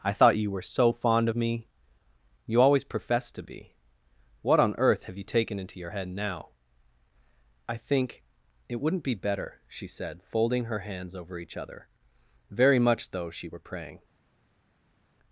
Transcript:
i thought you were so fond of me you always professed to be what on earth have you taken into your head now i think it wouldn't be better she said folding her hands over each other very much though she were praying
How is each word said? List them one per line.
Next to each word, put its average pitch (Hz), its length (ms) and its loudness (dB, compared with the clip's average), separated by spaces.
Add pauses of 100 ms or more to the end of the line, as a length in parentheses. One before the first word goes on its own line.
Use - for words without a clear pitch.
i 104 100 0
thought 113 240 6
you 104 120 -2
were 95 120 -4
so 120 300 2
fond 117 380 2
of 110 80 -2
me 117 320 -2 (800)
you 117 160 4
always 139 220 6
professed - 520 -4
to 87 80 -8
be - 300 -16 (680)
what 147 180 4
on 113 180 2
earth 120 260 2
have 95 140 -10
you 98 60 -10
taken 110 360 0
into 92 200 -10
your 85 120 -8
head 98 180 -4
now 95 420 -6 (1160)
i 120 80 -4
think 131 480 -2 (440)
it 120 120 -6
wouldn't 160 240 0
be 127 100 0
better 98 540 -4
she - 200 -10
said 85 340 -8
folding 117 440 0
her 110 140 -4
hands 92 360 -8
over 90 220 -8
each 85 180 -10
other - 320 -10 (640)
very 127 280 6
much 120 340 4
though 87 180 -6
she - 180 -10
were 82 140 -10
praying 80 400 -10 (1300)